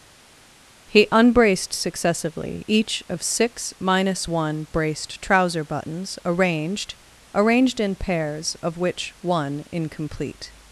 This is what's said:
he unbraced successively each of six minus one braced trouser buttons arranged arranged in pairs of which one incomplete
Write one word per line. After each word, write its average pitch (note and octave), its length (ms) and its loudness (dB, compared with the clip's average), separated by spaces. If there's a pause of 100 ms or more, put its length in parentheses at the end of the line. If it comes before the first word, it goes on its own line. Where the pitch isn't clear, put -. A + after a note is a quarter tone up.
(880)
he G#3 220 8
unbraced A3+ 600 4
successively - 960 -4
each A3 440 0
of F3+ 120 -6
six - 560 -2
minus F#3+ 520 0
one D#3 440 -2
braced D#3 480 -4
trouser F3 460 2
buttons D#3+ 640 -8
arranged F3 680 0 (400)
arranged A#3+ 440 4
in G3+ 160 0
pairs D#3+ 680 -4
of E3+ 160 -4
which - 440 -4
one D3+ 500 -2
incomplete - 840 -6 (180)